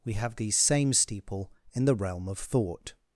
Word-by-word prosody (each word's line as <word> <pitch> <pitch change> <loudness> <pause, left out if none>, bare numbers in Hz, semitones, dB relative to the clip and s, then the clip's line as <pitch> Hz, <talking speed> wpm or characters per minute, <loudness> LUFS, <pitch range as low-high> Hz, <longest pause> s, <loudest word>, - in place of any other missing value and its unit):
We 115 - -6
have 115 +2 -6
these 110 -3 -1
same 140 +1 +4
steeple 100 -4 0 0.2
in 125 +2 -1
the 140 -1 +4
realm 95 -3 -7
of 95 0 -8
thought. 110 -11 -4
110 Hz, 190 wpm, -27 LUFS, 95-125 Hz, 0.2 s, same